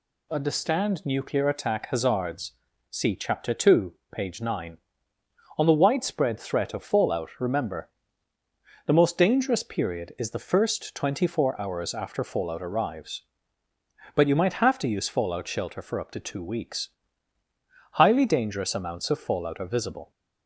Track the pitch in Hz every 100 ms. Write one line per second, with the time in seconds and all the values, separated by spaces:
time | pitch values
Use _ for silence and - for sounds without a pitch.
0 | _ _ _ 151 139 - - 160 208 190
1 | 143 135 135 139 143 143 120 107 - 123
2 | 123 104 87 82 - _ _ _ _ -
3 | 117 95 - 110 - 113 202 143 92 _
4 | _ - 95 - 117 101 85 82 _ _
5 | _ _ _ _ _ - 160 156 190 262
6 | - - 131 113 - 131 98 104 - 208
7 | 170 85 80 - 123 139 117 87 - _
8 | _ _ _ _ _ _ _ - - 156
9 | 170 - 180 262 262 233 - - 110 85
10 | 85 - 113 117 - 190 220 - - -
11 | 139 139 170 - 135 - 101 87 85 113
12 | 98 - 127 107 87 82 87 107 95 80
13 | - - _ _ _ _ _ _ _ _
14 | - - 143 143 185 - 247 269 127 101
15 | - - 101 87 - - 87 - - 107
16 | 82 110 - 101 87 117 87 - - _
17 | _ _ _ _ _ _ _ - _ -
18 | 170 254 262 147 107 98 92 104 87 87
19 | - 151 - 95 85 82 90 120 98 -
20 | 76 _ _ _